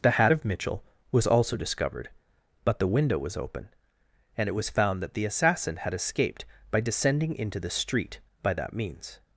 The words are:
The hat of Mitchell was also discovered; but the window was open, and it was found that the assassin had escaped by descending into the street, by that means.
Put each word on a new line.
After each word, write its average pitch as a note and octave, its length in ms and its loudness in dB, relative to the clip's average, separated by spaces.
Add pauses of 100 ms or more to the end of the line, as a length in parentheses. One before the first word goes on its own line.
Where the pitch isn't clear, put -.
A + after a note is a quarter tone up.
The A#2+ 140 6
hat A2+ 160 6
of D#3 140 0
Mitchell - 360 -2 (300)
was A2+ 160 4
also A2+ 300 4
discovered; C2+ 520 -4 (540)
but - 160 0
the F#2 80 2
window A2+ 320 2
was C#2 180 -4
open, B1+ 340 -8 (640)
and G#2+ 120 0
it F#2+ 60 -2
was G#2+ 160 -2
found F#2+ 320 2
that - 120 -8
the G#2 120 -2
assassin C3 520 0
had F2+ 160 -4
escaped - 520 -2 (240)
by A2 100 2
descending C#3 540 0
into G#2+ 240 -4
the F2 120 -4
street, - 500 -4 (240)
by F#2+ 100 2
that D#2 200 -6
means. G2+ 440 -8 (180)